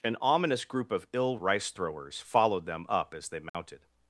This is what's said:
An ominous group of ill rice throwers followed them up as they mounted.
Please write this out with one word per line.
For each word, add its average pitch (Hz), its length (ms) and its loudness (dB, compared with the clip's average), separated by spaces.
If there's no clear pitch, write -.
An 113 160 0
ominous 147 460 2
group - 260 -4
of 92 220 0
ill 127 240 2
rice 98 320 0
throwers 76 500 -6
followed 107 460 4
them 82 220 -6
up 90 260 0
as 78 140 -12
they 82 100 -8
mounted. 78 440 -10